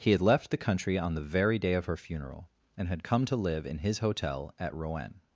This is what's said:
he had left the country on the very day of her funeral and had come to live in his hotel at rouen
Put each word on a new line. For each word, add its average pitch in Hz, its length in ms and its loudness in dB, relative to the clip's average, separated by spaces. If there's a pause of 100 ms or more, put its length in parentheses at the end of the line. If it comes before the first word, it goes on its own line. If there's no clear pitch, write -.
he 110 120 6
had 92 80 4
left 113 280 4
the - 80 0
country 92 400 0
on 85 160 0
the 78 80 -2
very 95 380 2
day 90 140 2
of 90 120 0
her 85 100 -2
funeral 78 540 -10 (260)
and 95 120 -4
had 87 160 -2
come 120 220 2
to 131 100 -2
live 82 320 -2
in 78 180 -6
his 107 140 0
hotel 76 580 -2
at 87 160 -6
rouen 78 480 -6 (140)